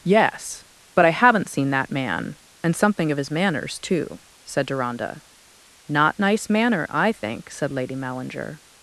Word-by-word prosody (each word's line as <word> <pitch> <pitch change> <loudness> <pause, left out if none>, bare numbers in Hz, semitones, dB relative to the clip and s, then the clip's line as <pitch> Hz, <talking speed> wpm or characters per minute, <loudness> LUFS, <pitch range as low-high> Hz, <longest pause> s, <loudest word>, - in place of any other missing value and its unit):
"Yes; 205 +4 +2 0.3
but 180 -2 +8
I 165 - +8
haven't 215 +4 +5
seen 140 -1 -1
that 135 -1 0
man, 135 -2 -4 0.3
and 165 0 +2
something 180 -5 +2
of 145 - -4
his 140 0 -4
manners 160 -2 -1
too," - - -3 0.2
said - - -2
Deronda. 125 -3 -5 0.7
"Not 150 +5 +3
nice 200 +1 +1
manner, 220 +1 +2
I 215 +2 +2
think," 110 - -9
said 145 -2 -5
Lady 130 -1 -5
Mallinger. 130 -1 -8
155 Hz, 155 wpm, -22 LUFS, 135-200 Hz, 0.7 s, but